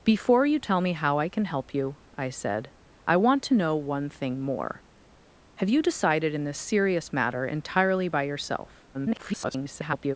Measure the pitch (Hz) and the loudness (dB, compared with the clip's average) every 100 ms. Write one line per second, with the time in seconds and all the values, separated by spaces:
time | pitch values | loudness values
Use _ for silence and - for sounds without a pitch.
0 | - 214 - 247 285 302 - 185 180 160 | 4 2 6 6 6 0 2 0 0 0
1 | 151 147 160 - 202 139 - 139 135 143 | 0 2 0 -2 -2 -2 -2 -4 -4 -6
2 | - - 131 - 110 104 123 - - - | -16 -8 -6 -4 -4 -4 -4 -18 -20 -8
3 | - 175 226 277 - 240 165 156 143 143 | 2 4 4 2 2 2 2 0 -2 -4
4 | 143 - 135 131 135 120 60 - - - | -4 -4 -4 -2 -4 -4 -6 -8 -16 -20
5 | - - - - - - 190 277 330 - | -20 -20 -20 -20 -20 -4 2 2 2 2
6 | 175 156 160 147 147 143 - 208 196 175 | 2 2 0 -2 -4 -6 -2 0 2 0
7 | - 143 117 127 131 151 - 185 190 190 | -2 0 0 0 -4 -6 0 2 2 2
8 | 180 156 143 143 - - - - - 135 | 0 -2 -2 -6 -6 -6 -6 -20 -12 -6
9 | 139 226 - - - 131 139 - 156 139 | -4 -4 -6 -6 -4 -6 -8 -10 -6 -4
10 | 143 | -2